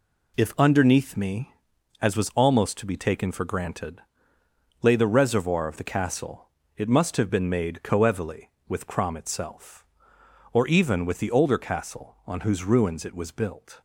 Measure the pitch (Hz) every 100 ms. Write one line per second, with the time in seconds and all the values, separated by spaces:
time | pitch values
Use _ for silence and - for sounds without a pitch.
0 | _ _ _ - 110 - 143 143 127 135
1 | 135 - 98 101 139 _ _ _ _ _
2 | 110 104 98 - 135 127 95 - 98 87
3 | - 98 95 - 87 95 87 82 78 85
4 | _ _ _ _ _ _ _ _ 120 120
5 | 113 120 135 113 87 87 80 76 - 98
6 | 90 - - - _ _ _ - 107 131
7 | 170 - 98 101 90 90 85 82 - 104
8 | 113 95 80 90 - _ _ 107 - -
9 | 90 80 - - - - - - _ _
10 | _ _ _ _ _ 117 131 175 160 90
11 | 87 90 104 123 156 110 - 80 - -
12 | - _ - 90 107 92 92 123 101 80
13 | - 90 82 - 104 - _ -